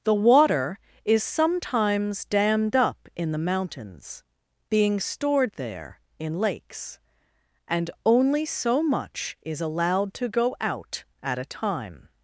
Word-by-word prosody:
The 215 - +4
water 210 - +5 0.3
is 220 0 +4
sometimes 220 - 0
dammed 215 +3 +2
up 255 -2 +1
in 170 -2 -3
the 155 - -2
mountains, 160 - -5 0.5
being 210 -1 +3
stored 275 +2 0
there 105 - -9 0.2
in 160 +2 -4
lakes, 210 -5 -4 0.7
and 170 0 -1 0.2
only 265 +7 +4
so 260 -1 0
much 290 -5 -2
is 160 0 -6
allowed 175 +5 0
to 245 -1 -3
go 235 +3 0
out - - -4 0.2
at - - -3
a - - -6
time. - - -6
205 Hz, 130 wpm, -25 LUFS, 170-245 Hz, 0.7 s, water